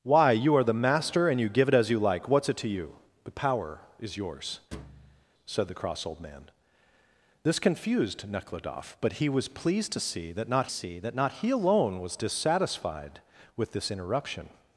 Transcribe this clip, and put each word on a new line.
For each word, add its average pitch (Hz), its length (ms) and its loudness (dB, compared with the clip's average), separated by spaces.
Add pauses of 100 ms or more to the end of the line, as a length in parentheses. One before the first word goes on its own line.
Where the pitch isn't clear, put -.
"Why, 143 280 8
you 127 240 4
are 135 80 6
the 113 100 4
master, 143 560 2
and 127 100 2
you 113 80 2
give 123 200 4
it 135 60 4
as 117 160 6
you 117 100 2
like. 98 280 0
What's 139 220 4
it 131 80 -2
to 123 100 -6
you? 92 280 -6 (280)
The - 80 -12
power 104 500 -4 (180)
is 104 180 -10
yours," 85 420 -8 (880)
said 98 220 -4
the 90 60 -12
cross 85 320 -6
old 80 140 -10
man. 71 300 -16 (920)
This 160 160 2
confused 175 680 0
Nekhludoff, 87 720 -8
but 110 140 0
he 151 160 0
was 135 180 0
pleased - 460 -2
to - 60 -4
see 82 340 -6
that 110 160 -6
not 127 180 2
see 87 320 -8
that 117 160 -6
not 135 240 0
he 220 100 0
alone 180 500 2
was 90 160 -6
dissatisfied 104 1040 -2 (360)
with 113 160 -4
this - 180 -4
interruption. 95 600 -4 (260)